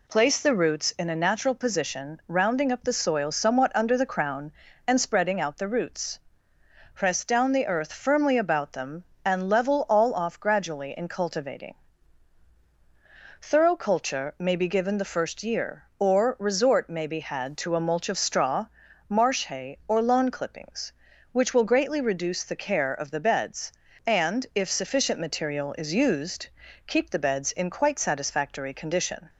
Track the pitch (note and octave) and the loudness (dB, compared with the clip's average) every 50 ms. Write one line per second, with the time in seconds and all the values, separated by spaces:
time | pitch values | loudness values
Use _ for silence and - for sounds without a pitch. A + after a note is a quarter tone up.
0 | _ _ - A3 A3+ C#4+ C4+ - - D4 C4 F#3+ E3+ D#3+ D3+ D3+ - - - - | _ _ 2 4 4 4 2 2 2 2 4 4 4 2 2 0 -2 -4 -2 -2
1 | F3 E3+ D#3+ D#3+ E3 F#3 G#3+ G#3 - C4+ B3 - - B3 G3 E3+ C#3 - - C3+ | -4 -4 -2 0 2 0 0 2 0 -2 -2 0 -2 -2 0 -2 -2 -2 -6 -8
2 | C#3 C#3+ D#3+ - _ - E3+ F#3 F#3+ G#3+ B3 C4 C#4+ C4 B3 A#3+ - B3 A#3+ - | -8 -10 -12 -14 _ -2 0 2 2 2 2 2 0 0 0 -2 -2 -4 -2 0
3 | - F3+ D#3 D3 C#3+ D3+ D3+ - - A3 A#3+ B3+ C4 - - A3 A3+ A3+ B3+ B3 | 0 0 0 0 0 -2 -4 0 2 2 4 4 2 2 2 0 2 2 2 0
4 | C4 - - - D3+ C#3+ C3+ C#3 D3 D3+ - - - - - _ _ - B3+ B3+ | 0 -2 0 -2 -2 -2 -4 -6 -8 -12 -14 -18 -20 -20 -20 _ _ 0 2 2
5 | - - - F#3+ F3 F3 F#3+ F#3+ D#3 C#3+ D#3 - G3 G3 A#3+ A#3+ E3+ - - - | 2 2 2 2 2 2 0 0 -2 -2 -2 -6 -6 -2 -2 -2 -2 -4 -6 -10
6 | - - - - _ - _ _ _ _ _ _ _ _ _ - - - - - | -10 -10 -10 -14 _ -20 _ _ _ _ _ _ _ _ _ -20 -20 -20 -6 -2
7 | G3 F#3 F3 - - - A#3+ A#3 B3+ C4+ C4+ C4+ B3+ - F3+ D#3+ D#3 - - - | -2 0 0 -2 -2 0 2 2 2 2 2 0 0 0 -2 -2 -2 -4 -10 -4
8 | - C#4 D4 D4+ D4 C#4+ C4 A#3+ G#3+ E3 D#3+ D3+ C#3+ - - C3+ C3 C3+ D3+ E3+ | 0 2 2 4 4 2 2 2 2 2 0 0 -2 -4 -8 -10 -8 -8 -10 -12
9 | - _ - _ _ F#3+ F#3+ F#3 F#3 F#3+ G#3 A3+ B3 C4 C#4+ D4 C4 - G#3+ G#3 | -14 _ -20 _ _ 0 0 0 2 2 2 2 4 4 2 2 2 4 4 4
10 | A3+ B3+ G#3+ F3 E3+ F3 - - - G#3 G#3+ G#3 F3+ E3+ D#3 C#3 C#3 C#3 - - | 4 4 2 -2 -4 -4 -6 -2 0 2 2 2 0 -4 -8 -8 -8 -10 -8 -8
11 | F3 E3+ - - F3+ D#3+ - E3 C#3 C3+ B2 - - - - _ _ _ _ _ | -8 -8 -4 -4 -4 -2 -2 -6 -6 -8 -10 -10 -14 -16 -16 _ _ _ _ _
12 | _ _ - _ _ _ _ _ - _ _ _ _ _ _ _ _ _ _ _ | _ _ -20 _ _ _ _ _ -20 _ _ _ _ _ _ _ _ _ _ _
13 | _ _ - - - - - - - - - D4+ D#4+ E4+ F4 E4 - G#3 F#3 D#3 | _ _ -20 -20 -20 -20 -20 -20 -4 2 4 6 6 6 4 2 2 0 0 0
14 | - - D3 C3+ C3+ D3 - _ F3+ F#3 F3+ E3+ F3+ F3 G3 F#3+ F3+ G3 G#3 G3+ | 0 -4 -4 -4 -4 -6 -8 _ -2 -2 0 0 0 0 0 0 0 0 -2 -4
15 | G3 - - F3 E3 D#3+ - - - A3+ A#3 F3+ A#2+ - - - _ _ _ _ | -4 -4 -2 -2 -2 -2 -6 -8 -6 -4 -2 -2 -4 -6 -8 -14 _ _ _ _
16 | G3+ G3 F#3+ G3 A3 B3+ - - G3 G#3 G3 F#3 A#3 C4+ A#3 F#3 - - E3 E3 | 2 4 4 4 4 2 0 -2 -4 -2 0 4 4 4 4 4 2 -2 -6 -6
17 | D#3 D3 D#3 D#3+ D3+ - D3+ C3+ B2+ C3+ D3 - - F3 E3+ E3 E3 E3 E3+ F3 | -4 -4 -6 -6 -6 -6 -6 -6 -6 -6 -8 -8 -4 -2 0 0 2 0 0 0
18 | - - - - - - - F#3+ D3 C3 C#3+ F3+ A3+ - _ _ - - - _ | -2 -4 -4 -4 -4 0 0 0 2 2 0 -2 -4 -6 _ _ -20 -20 -20 _
19 | _ _ G3+ G#3+ A#3 C4 C4 - - - C#3 C3 B2+ C3+ - - - - G#3+ A3+ | _ _ 2 4 4 4 2 -2 -4 -6 -8 -10 -10 -12 -14 -16 -4 0 0 2
20 | A3+ A#3+ B3 B3+ C4 B3+ B3+ - - - - - - - _ - - - _ _ | 4 4 4 4 4 2 -2 -4 -8 -8 -8 -16 -20 -16 _ -12 -12 -12 _ _
21 | _ _ - _ _ _ - B3 B3+ - - B3 A3+ G3 A#3+ C4 D4 - D4+ D4 | _ _ -20 _ _ _ 0 0 0 4 4 4 4 6 4 2 2 2 -2 -2
22 | C4 A#3 F#3+ E3 F3+ F3 F3+ - - - F3 - - - G3+ D#3+ C#3 C3 C3 - | 0 0 0 0 -2 -4 -4 -6 -6 -8 -10 -10 -4 -2 0 0 0 0 -2 -4
23 | D3+ C#3+ D#3 D#3 D3+ A3+ G#3+ C#3+ A2 - - - - - _ _ _ - - - | -6 -6 -6 -2 0 2 2 2 -2 -4 -8 -12 -12 -12 _ _ _ -20 -20 -6
24 | _ A#3 A3 F#3 D#3+ E3 G3+ B3+ B3+ - _ G3+ F#3+ - - - G3 - - C4+ | _ 0 2 2 2 0 0 -4 -6 -2 _ -2 -2 0 -2 -4 -4 -2 0 0
25 | B3+ - G#3+ - E3+ D#3 - - E3 D3+ D3 C#3+ C#3+ C#3+ - - D#3 D3 D#3+ A#3 | 0 0 -2 -4 -4 -6 -4 -4 -4 -4 -4 -4 -4 -6 -8 -8 -6 -2 0 2
26 | D4 C4+ E3+ C#3 C#3+ F3+ - - - - _ - - - - - _ - - D#4+ | 2 2 2 0 -4 -8 -10 -12 -14 -18 _ -20 -20 -20 -20 -20 _ -2 -2 -2
27 | D#4+ - - D#3+ D3 C#3 C3+ C#3 C#3 - - - F3+ F3+ - - C#4+ D4 C#4+ - | -2 0 -4 -2 0 0 0 0 -4 -6 -4 -4 -4 -4 -2 0 0 0 0 0
28 | - F#3 D3+ C#3 C#3 - - D3+ C#3+ - - - C3+ C3+ C3+ - - D#3 E3+ - | -2 -2 -2 -2 -4 -2 -2 -2 -2 -2 -6 -8 -8 -8 -8 -8 -6 -2 -2 -2
29 | - - - - E3 D#3+ _ | -2 -2 -6 -10 -12 -20 _